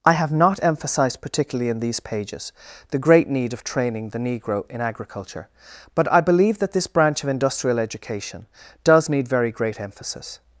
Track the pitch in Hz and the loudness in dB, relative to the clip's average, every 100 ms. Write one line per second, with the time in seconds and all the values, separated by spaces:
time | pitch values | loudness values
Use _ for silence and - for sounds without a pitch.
0 | 160 165 156 156 180 196 165 156 139 - | 4 2 0 4 4 4 0 0 -4 0
1 | 131 - - - 143 127 120 113 117 117 | 0 -2 -6 -4 -2 -2 -2 -2 -2 -4
2 | - 110 101 - - _ - - _ 139 | -6 -8 -8 -12 -14 _ -20 -20 _ -2
3 | 143 165 - 135 120 120 - 139 123 110 | 6 6 6 -2 -2 -6 -6 -2 -2 -4
4 | 110 117 123 120 - 101 - 117 117 110 | -8 -6 -4 -4 -4 -4 -4 -6 -6 -6
5 | 104 104 95 - - _ - - - - | -12 -12 -12 -14 -14 _ -20 -20 -6 -2
6 | 156 175 170 175 208 214 190 185 - 170 | 4 4 4 4 2 0 -2 -2 0 2
7 | 151 147 139 131 135 - 131 120 113 110 | 2 0 -4 0 -2 0 -2 0 -2 -6
8 | - 104 - 87 - _ - _ 170 160 | -8 -8 -8 -16 -18 _ -20 _ 6 6
9 | 156 143 123 127 120 113 113 107 101 - | 6 -2 0 0 0 0 -4 -4 -10 -10
10 | - - - - _ _ | -12 -12 -14 -18 _ _